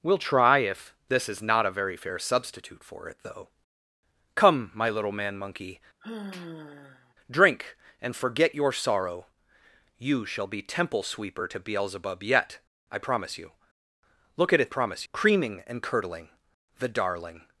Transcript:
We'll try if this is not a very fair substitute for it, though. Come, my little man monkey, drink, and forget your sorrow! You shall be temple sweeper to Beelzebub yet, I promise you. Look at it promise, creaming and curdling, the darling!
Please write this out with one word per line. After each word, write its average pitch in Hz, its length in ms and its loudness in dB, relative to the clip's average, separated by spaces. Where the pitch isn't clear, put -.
We'll 185 140 4
try 131 420 6
if 98 360 -4
this 127 200 0
is 104 140 -8
not 110 220 4
a 95 60 2
very 95 240 -2
fair 90 220 -8
substitute - 680 -4
for - 240 -14
it, 82 140 -14
though. - 280 -12
Come, 143 400 6
my 113 160 0
little 104 220 0
man 101 260 -4
monkey, 95 420 -10
drink, 147 460 4
and 120 160 -6
forget 127 380 2
your 143 180 2
sorrow! 92 540 -2
You 127 280 -2
shall 101 200 -6
be 101 160 -8
temple 165 400 -2
sweeper 92 460 -8
to - 100 -10
Beelzebub 98 640 -4
yet, 113 380 0
I - 80 -8
promise 110 380 -4
you. 85 140 -14
Look 175 180 4
at 156 60 6
it 123 120 2
promise, 117 420 -2
creaming 156 540 2
and 120 160 -10
curdling, 87 480 -4
the 127 120 -4
darling! 87 560 -4